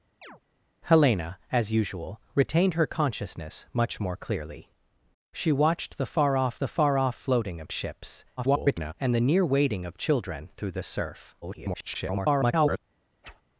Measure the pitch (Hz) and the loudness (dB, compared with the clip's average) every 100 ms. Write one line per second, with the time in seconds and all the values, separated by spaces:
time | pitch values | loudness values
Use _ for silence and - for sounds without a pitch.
0 | _ _ - 208 _ _ _ _ - 160 | _ _ -20 -20 _ _ _ _ 4 6
1 | 143 98 82 92 _ 123 104 110 107 92 | 6 4 -2 -10 _ 0 2 2 0 -4
2 | 78 113 _ - 127 165 185 160 156 - | -8 -10 _ 0 2 4 2 2 -2 0
3 | 147 - 101 - 78 - - 120 117 - | -2 -2 -8 -8 -8 -8 -4 -2 0 0
4 | 98 87 - 98 76 76 - _ _ _ | -4 -4 -4 -4 -4 -12 -16 _ _ _
5 | _ _ _ - 160 139 151 170 - - | _ _ _ -4 0 4 2 2 -6 -6
6 | 135 - 143 135 131 - 131 - 147 139 | -4 0 2 2 0 -2 -4 2 2 4
7 | 131 - - 123 101 82 78 - 82 - | 0 -2 0 0 0 -8 -6 -4 -6 -8
8 | - - - - 123 139 - 101 76 - | -10 -10 -10 -4 0 2 2 -2 -6 -4
9 | 131 120 120 180 165 139 143 98 87 - | 0 2 4 2 2 2 2 -2 -6 -6
10 | - 139 98 76 80 - 101 87 - - | 0 0 -2 -8 -10 -6 -6 -4 -4 -4
11 | 80 76 - _ 87 - - 90 - - | -4 -8 -20 _ -12 -8 -6 -6 -6 -6
12 | - 101 98 143 123 165 151 - _ _ | -2 0 2 2 2 4 2 0 _ _
13 | _ _ - - _ | _ _ -20 -20 _